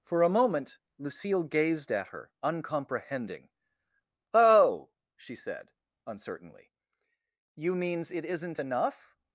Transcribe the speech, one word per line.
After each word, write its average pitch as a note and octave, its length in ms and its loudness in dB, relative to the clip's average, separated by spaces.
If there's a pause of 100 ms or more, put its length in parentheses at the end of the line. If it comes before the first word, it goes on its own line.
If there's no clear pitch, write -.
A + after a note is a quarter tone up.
For E3+ 180 0
a E3+ 80 6
moment F#3 500 0 (180)
Lucille F3 460 -2
gazed D#3 480 0
at G2+ 180 -2
her, - 320 -14
uncomprehending. C3+ 1080 -6 (840)
"Oh!" G3+ 560 6 (260)
she - 200 -14
said, - 360 -10 (340)
uncertainly. F2 680 -12 (840)
"You E3+ 200 -2
means F3 360 -4
it E3+ 140 -6
isn't E3 360 -6
enough?" C#3 580 -4 (180)